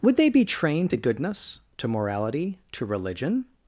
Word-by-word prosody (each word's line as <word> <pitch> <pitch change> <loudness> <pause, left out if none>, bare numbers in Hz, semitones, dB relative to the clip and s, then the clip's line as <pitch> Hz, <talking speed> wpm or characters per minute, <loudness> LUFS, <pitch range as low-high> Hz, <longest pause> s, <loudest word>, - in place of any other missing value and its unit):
Would 250 +3 +6
they 310 -2 +8
be 270 -4 +6
trained 165 +1 +1
to - - +3
goodness, 140 - -2 0.2
to 125 - -3
morality, 110 - -2
to 125 - -5
religion? 105 - -2
155 Hz, 165 wpm, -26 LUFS, -, 0.2 s, they